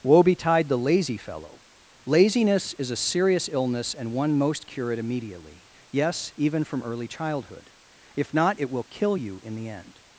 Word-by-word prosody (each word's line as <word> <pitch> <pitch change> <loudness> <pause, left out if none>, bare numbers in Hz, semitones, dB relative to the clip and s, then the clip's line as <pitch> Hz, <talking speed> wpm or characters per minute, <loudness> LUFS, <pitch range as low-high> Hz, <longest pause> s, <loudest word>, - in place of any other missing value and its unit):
Woe 155 +7 +9
betide 165 -3 +3
the 135 -3 +1
lazy 140 - +2
fellow! - - -14 0.4
Laziness 195 - +4
is 135 -3 -6
a 120 - -3
serious 180 +6 +2
illness 125 -4 -1
and 115 -5 -8
one 145 +3 +1
most 145 +2 0
cure 120 -3 -6
it 115 - -2
immediately; 110 -10 -8 0.2
yes, 150 +6 -1
even 155 +1 0
from 140 -3 -5
early 115 0 -7
childhood. 150 -2 -7 0.5
If 145 0 -3
not, 165 +6 +3
it 140 -3 -3
will 125 -3 -3
kill 205 - -1
you 100 - -7
in 110 0 -10
the 110 0 -9
end." 105 -5 -15
140 Hz, 175 wpm, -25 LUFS, 120-165 Hz, 0.5 s, Woe